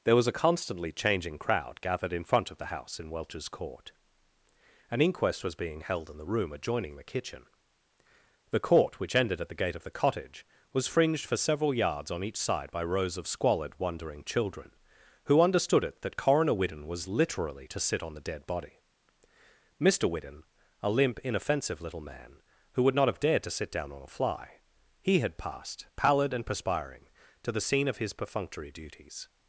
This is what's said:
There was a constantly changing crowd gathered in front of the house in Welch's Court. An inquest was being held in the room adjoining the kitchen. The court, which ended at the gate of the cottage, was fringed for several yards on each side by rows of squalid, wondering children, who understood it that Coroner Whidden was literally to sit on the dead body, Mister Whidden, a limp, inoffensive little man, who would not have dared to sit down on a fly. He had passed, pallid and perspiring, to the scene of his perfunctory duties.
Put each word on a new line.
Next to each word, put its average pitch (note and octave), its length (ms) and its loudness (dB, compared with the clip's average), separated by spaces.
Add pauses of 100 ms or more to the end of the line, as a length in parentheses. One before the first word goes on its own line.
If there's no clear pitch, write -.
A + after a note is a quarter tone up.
There A2+ 120 8
was A#2+ 120 6
a A#2 120 0
constantly G2+ 520 2
changing F2 460 0
crowd D2 420 0
gathered F2+ 320 -2
in E2+ 120 -2
front G#2+ 260 2
of - 80 -14
the - 100 -10
house D2 320 -8
in D#2+ 120 -10
Welch's D#2+ 360 -8
Court. - 440 -10 (960)
An A#2 100 -2
inquest B2+ 440 2
was F2+ 100 -4
being D#2+ 280 -8
held D#2+ 280 -4
in D2+ 80 -14
the D2+ 80 -12
room F#2+ 260 0
adjoining F2 440 -4
the C#2+ 80 -16
kitchen. C#2 420 -8 (1040)
The A2 100 2
court, - 400 6
which F2+ 160 -4
ended G#2+ 240 2
at E2+ 100 -6
the F2 60 -10
gate F2 200 0
of E2+ 80 -10
the - 80 -10
cottage, - 540 -2 (280)
was C3 140 0
fringed D#3+ 380 2
for - 120 0
several D3+ 360 0
yards E2 360 0
on F2 140 -2
each A2 140 -6
side D2+ 340 -2
by E2+ 120 -2
rows F2+ 320 0
of E2+ 120 -6
squalid, F2 520 0
wondering D#2+ 440 -4
children, - 480 -4 (540)
who D3 140 6
understood F3 440 6
it D#2 180 -6
that - 160 -6
Coroner D3 380 4
Whidden E2+ 320 -2
was E2+ 200 -6
literally F2 600 -2
to - 140 -8
sit - 220 -2
on D#2 120 -8
the D2+ 80 -10
dead D#2 240 -8
body, - 340 -6 (960)
Mister D#3 300 4
Whidden, D2 360 -6 (380)
a G2+ 80 0
limp, B2 300 2
inoffensive A#2+ 640 -2
little E2+ 200 -8
man, C2 400 -16 (300)
who B2+ 120 0
would C3 120 4
not C#3 120 4
have - 120 -2
dared D3 240 2
to G#2+ 60 -6
sit - 200 -6
down D2+ 220 -6
on C#2 100 -12
a C2+ 60 -16
fly. - 520 -4 (420)
He F#3 180 4
had - 180 -2
passed, - 580 -10
pallid C#3 360 4
and A#2+ 140 -4
perspiring, D#2 600 -4 (380)
to A#2 80 -2
the G#2+ 100 0
scene C#3 260 2
of B2+ 100 -2
his G#2+ 160 -2
perfunctory E2+ 580 -6
duties. D2 580 -14 (180)